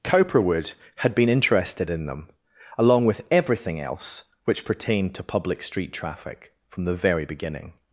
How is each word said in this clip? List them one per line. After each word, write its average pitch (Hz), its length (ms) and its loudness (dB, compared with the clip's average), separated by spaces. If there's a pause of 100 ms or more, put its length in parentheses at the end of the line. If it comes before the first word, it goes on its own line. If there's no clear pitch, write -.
Cowperwood 101 680 2 (240)
had - 180 0
been 120 140 4
interested 110 600 2
in 82 160 -4
them, 71 240 -10 (480)
along 120 280 4
with 110 260 0
everything 120 480 0
else - 440 -4 (220)
which - 200 -2
pertained 101 500 -2
to - 80 -10
public 90 380 -4
street - 320 -6
traffic, - 600 -10 (140)
from 92 180 -8
the 90 100 0
very 87 300 2
beginning. 76 500 -8 (200)